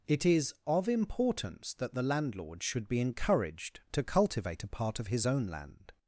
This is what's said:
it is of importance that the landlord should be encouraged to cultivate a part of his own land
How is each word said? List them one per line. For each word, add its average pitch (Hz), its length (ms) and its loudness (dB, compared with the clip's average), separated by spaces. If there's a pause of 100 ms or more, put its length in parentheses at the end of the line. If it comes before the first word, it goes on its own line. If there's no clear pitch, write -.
it 147 180 2
is 165 280 4 (120)
of 180 240 2
importance 233 840 0
that - 180 -6
the 127 100 0
landlord 107 600 -2
should 110 260 -4
be 120 120 2
encouraged 123 880 0
to 143 120 0
cultivate 104 600 0
a 104 40 -8
part 110 320 -4
of 110 80 -6
his 110 200 0
own 131 200 2
land 73 460 -10 (140)